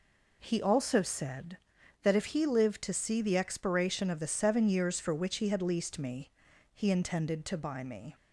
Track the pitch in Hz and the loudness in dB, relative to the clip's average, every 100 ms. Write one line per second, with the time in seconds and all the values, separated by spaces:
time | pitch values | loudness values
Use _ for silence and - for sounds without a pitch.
0 | _ _ _ _ - 220 190 240 - 233 | _ _ _ _ -4 0 4 4 4 2
1 | 170 - 135 131 170 180 _ _ - _ | 2 -4 -6 -6 -12 -16 _ _ -20 _
2 | 202 202 - 294 311 233 214 202 - 180 | 2 2 2 0 2 4 4 2 -4 -4
3 | - 220 214 180 185 - 196 175 185 - | -2 0 2 0 0 -4 0 2 2 0
4 | 190 160 156 - 214 226 220 185 180 180 | -2 -2 -4 2 2 4 2 2 0 -2
5 | - 151 185 - 208 202 180 170 - - | -2 -2 -2 -2 -2 0 0 -2 -4 -8
6 | 131 123 143 _ _ - _ - 202 180 | -8 -8 -12 _ _ -20 _ -2 0 2
7 | 175 175 156 160 - 175 147 131 131 107 | 0 -2 -2 -4 -4 -6 -6 -6 -8 -10
8 | 131 - _ | -14 -18 _